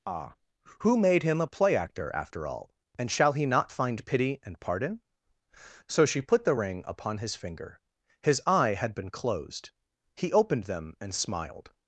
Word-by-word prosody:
Ah, - - -7 0.5
who 230 +4 +5
made 185 -5 +6
him 160 0 +2
a 165 - +1
play 200 +4 +3
actor, - - -3
after - - -6
all? - - -9 0.3
and 120 -2 -4
shall 145 +5 +5
he 150 0 0
not 130 -1 +2
find 125 -4 -3
pity 135 0 0
and 90 -4 -14
pardon?' 150 - -4 0.9
So 160 - +6
she 140 0 0
put 235 - +3
the - - +4
ring 95 -7 -3
upon 110 -1 -6
his 105 -1 -4
finger. 85 -3 -12 0.4
His 145 -4 +3
eye 180 - +5
had 110 +1 -4
been 95 -1 -8
closed. - - -5 0.4
He 180 -2 -4
opened 195 - +4
them 80 -5 -7
and 100 -1 -10
smiled. 85 -7 -4
130 Hz, 175 wpm, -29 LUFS, 100-165 Hz, 0.9 s, made